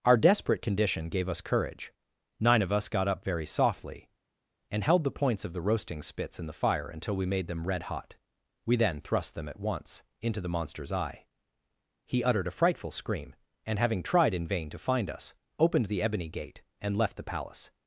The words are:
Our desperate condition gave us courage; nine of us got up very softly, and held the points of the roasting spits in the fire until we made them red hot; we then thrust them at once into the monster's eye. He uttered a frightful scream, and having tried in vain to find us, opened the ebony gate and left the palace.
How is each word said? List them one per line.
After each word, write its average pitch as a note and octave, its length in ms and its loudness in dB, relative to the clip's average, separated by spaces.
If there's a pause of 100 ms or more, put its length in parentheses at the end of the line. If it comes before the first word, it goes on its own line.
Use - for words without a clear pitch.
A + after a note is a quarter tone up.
Our B2 140 8
desperate B2+ 460 4
condition G2 460 0
gave F#2 200 0
us F2 120 -2
courage; - 520 -2 (460)
nine A#2 240 4
of F2 80 0
us G#2 180 2
got F#2+ 180 2
up F#2+ 160 -2
very E2+ 220 -2
softly, G2 640 -2 (600)
and G#2 140 -2
held D#3+ 240 2
the - 160 -2
points B2 240 0
of F2 80 -6
the F2 80 -4
roasting F2+ 400 -2
spits - 360 -6
in E2 100 -6
the D#2 120 -10
fire E2+ 300 0
until F2+ 260 -4
we F#2+ 100 0
made F#2 220 0
them E2 180 -4
red F2+ 180 -2
hot; - 340 -8 (480)
we A#2+ 100 4
then G2 240 2
thrust - 360 -2
them D#2 120 -6
at D2 140 -10
once G2+ 420 -4 (160)
into G#2+ 220 -2
the F2 100 -2
monster's E2 400 -4
eye. F2 360 -4 (760)
He B2 220 -2
uttered G#2 240 2
a - 80 -10
frightful D#3+ 340 0
scream, - 460 -6 (280)
and A2 140 0
having A2 240 2
tried D3+ 300 4
in E2+ 120 -2
vain E2 260 -2
to - 60 -10
find B2 320 -2
us, - 240 -6 (260)
opened D#3 260 4
the F#2 160 -2
ebony G2+ 260 -2
gate D2+ 360 -10 (180)
and G2+ 160 0
left G#2+ 180 0
the - 80 -10
palace. - 480 -6 (160)